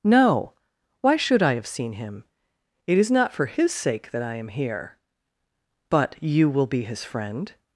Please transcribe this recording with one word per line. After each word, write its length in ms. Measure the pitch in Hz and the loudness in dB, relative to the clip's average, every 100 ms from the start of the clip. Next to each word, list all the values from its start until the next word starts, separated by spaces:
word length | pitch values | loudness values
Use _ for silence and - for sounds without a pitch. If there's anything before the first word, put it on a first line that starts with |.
"No; 500 | 208 247 254 131 - _ _ _ _ _ | 6 6 6 2 -2 _ _ _ _ _
why 140 | 262 | 0
should 280 | 302 - 247 | 0 2 2
I 100 | 160 | 2
have 140 | 120 104 | 0 -6
seen 260 | - 117 | -8 -8
him? 320 | 104 110 101 - _ _ _ _ _ - | -8 -10 -12 -18 _ _ _ _ _ 0
It 100 | 185 | 2
is 140 | 214 | 4
not 220 | 254 247 | 2 0
for 120 | - | -2
his 260 | 139 - 339 | -4 0 -2
sake 380 | - 143 110 - | 0 -4 -4 -6
that 140 | 123 | -6
I 100 | 120 | -6
am 140 | 113 110 | -8 -8
here." 500 | 113 127 101 - _ _ _ _ _ _ _ _ _ _ | -6 -6 -6 -10 _ _ _ _ _ _ _ _ _ _
"But 240 | 156 131 - | 0 0 -4
you 260 | 156 151 156 | 0 2 4
will 180 | 139 131 | 2 0
be 140 | 131 | -2
his 180 | 110 107 | -4 -10
friend?" 500 | - 117 104 113 202 _ _ | -8 -6 -6 -8 -10 _ _